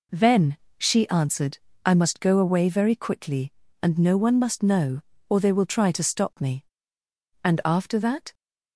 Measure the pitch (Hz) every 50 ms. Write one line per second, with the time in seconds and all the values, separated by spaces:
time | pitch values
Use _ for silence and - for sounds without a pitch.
0 | _ _ - 160 214 233 247 214 160 143 147 _ - - _ _ - - - 226
1 | 220 - 185 170 151 147 - - 147 139 - _ _ - - _ _ 185 180 175
2 | 170 160 - - - 185 190 196 190 175 185 175 175 185 170 202 202 220 233 _
3 | - - - _ - - 139 135 131 147 _ - - - _ _ - 175 160 170
4 | 170 175 185 196 214 233 247 247 254 233 - - - 196 196 185 151 131 131 143
5 | _ _ - - _ _ 202 202 185 202 190 196 196 - - 226 208 180 160 -
6 | 165 - - - 202 - _ _ 139 131 131 135 _ _ _ _ _ _ _ _
7 | _ _ _ _ _ _ _ _ - 180 170 156 - 160 165 185 - - - 214
8 | 208 233 262 330 _ - _ _ _ _ _ _ _ _ _